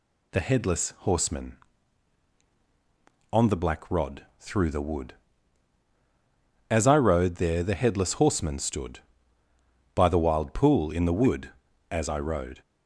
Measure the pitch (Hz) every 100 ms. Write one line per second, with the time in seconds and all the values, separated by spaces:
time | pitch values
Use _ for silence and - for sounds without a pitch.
0 | _ _ _ 98 - 131 101 82 - -
1 | - 87 - 73 64 - _ _ _ _
2 | _ _ _ _ _ _ _ _ _ _
3 | _ _ _ 107 117 95 85 78 - 90
4 | 69 69 - _ - 107 82 73 73 76
5 | 64 - _ _ _ _ _ _ _ _
6 | _ _ _ _ _ _ _ 113 117 151
7 | 113 87 90 87 87 85 87 95 123 98
8 | 90 - 151 - 82 69 - - 64 64
9 | _ _ _ _ _ _ _ _ _ -
10 | 90 85 82 80 73 - 143 131 78 80
11 | 87 90 127 71 - _ _ _ _ 87
12 | 82 76 73 78 64 65 _ _